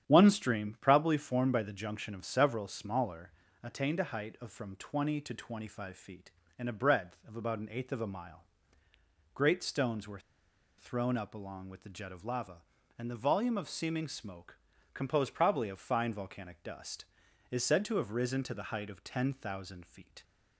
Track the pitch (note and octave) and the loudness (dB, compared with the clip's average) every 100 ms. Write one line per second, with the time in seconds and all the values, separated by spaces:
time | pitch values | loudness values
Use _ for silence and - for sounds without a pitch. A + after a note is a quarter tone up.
0 | - D3+ G3+ G3+ - A2 G#2 A2 - D3 | 10 12 12 8 0 0 -2 0 6 6
1 | D#3+ D3+ - B2+ C3 A#2+ G2+ G2 G#2+ G#2+ | 6 0 2 2 4 2 0 -6 -6 -6
2 | - G2 - - C3 A2+ G2+ - G2 A#2 | -8 -10 -2 4 4 4 -6 -10 -2 0
3 | A2+ E2 F2 - _ _ A#2+ - C#3 E3+ | 0 -4 -14 -20 _ _ -14 -4 -2 0
4 | E3 A2 G#2+ - A#2 - G2+ F#2+ - C#3+ | -2 -4 -8 -10 -14 -10 -12 -10 -6 -2
5 | D3 D3+ D3 A#2 - A2+ G#2+ - G2 F#2 | 0 -2 -6 -12 -8 -8 -8 -10 -10 -12
6 | - F#2 - _ _ - B2 G#2+ C3 B2+ | -16 -16 -18 _ _ -6 -6 0 4 4
7 | F2 - - A2 A2+ A2 G#2+ A#2 B2+ B2 | 0 -16 -14 -6 -4 -4 -4 -8 -6 -4
8 | G#2+ F#2+ E2+ E2+ _ _ _ _ _ _ | -4 -6 -12 -18 _ _ _ _ _ _
9 | _ _ _ - C#3+ F3+ - - B2 A2 | _ _ _ 2 2 2 -2 0 0 -2
10 | G#2 G2+ _ _ _ _ _ _ - A#2+ | -8 -14 _ _ _ _ _ _ -6 -2
11 | B2 B2 G2+ G#2+ G2 F#2+ F#2+ F#2 G#2 F#2 | 0 0 -4 -10 -10 -10 -12 -12 -14 -10
12 | F#2+ F2+ G#2 B2 G#2+ F2 _ _ _ - | -10 -8 -6 -6 -6 -14 _ _ _ -10
13 | A#2+ A#2+ B2+ F3+ A#3+ A3 D3+ - E3 D#3+ | -8 -2 2 2 2 -2 -4 -6 -4 -4
14 | D#3+ - G#2 F2 - - _ _ _ - | -6 -8 -12 -14 -18 -20 _ _ _ -6
15 | C3+ D3+ C3+ - F3 E3 G#2+ F#2+ - A#2+ | 0 2 2 4 4 4 -2 -4 0 2
16 | A#2 G#2 F#2+ - F2+ E2 - C#2+ - - | 2 -2 -8 -10 -14 -12 -10 -10 -10 -14
17 | - _ _ _ _ B2 - E3 G#3 G#3 | -16 _ _ _ _ -4 2 2 2 -2
18 | G#2+ A2+ B2 C3+ C3 G2+ F#2+ A2 G#2 G2 | 0 -2 0 -2 -4 -6 -4 -4 -6 -10
19 | - B2+ C3+ C#3 G#2 G2 F#2 F#2 E2+ - | -8 -2 -2 -2 -6 -6 -8 -14 -16 -20
20 | - - _ _ _ | -20 -20 _ _ _